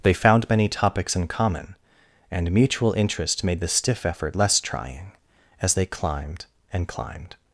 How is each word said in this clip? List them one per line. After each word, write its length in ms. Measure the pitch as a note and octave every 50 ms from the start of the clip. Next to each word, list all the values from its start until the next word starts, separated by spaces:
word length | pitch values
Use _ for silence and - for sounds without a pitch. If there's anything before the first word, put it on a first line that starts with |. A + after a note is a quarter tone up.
| -
They 100 | G2
found 360 | F2+ - - A2 A2 A#2 A2+
many 200 | - A2+ A2 G#2+
topics 480 | G2+ - - - G2 - G2 F#2 - -
in 120 | F#2 F2
common, 480 | D#2+ - - A2+ G#2+ E2+ D2 C#2+ - F#2+ _ _ _ _ _ _ _ _ _ _ _
and 200 | F2 F2+ E2+ E2+
mutual 420 | F2+ A2 B2+ C3 - - A#2+ A2+ -
interest 500 | G#2+ G#2 G2+ - - D#2+ D2+ - - -
made 160 | F#2 F2 E2+
the 80 | F2+
stiff 380 | D#2+ - - - - A#2+ - -
effort 300 | F2 E2 - D#2+ D2+ -
less 240 | F#2 G2+ G2+ - -
trying 520 | - - - B1 G#1+ C2 B1+ C#2 F#2 G2 - _ _ _ _ _ _ _ _ _
as 120 | - F#2 -
they 120 | F#2+ F#2
climbed 600 | - - - - E2+ D2 C#2+ D2 D2 E2 E2+ - _ _ _ _ _
and 160 | - F#2 F2+
climbed. 480 | - - - - - - - F#2+ F2 - _ _ _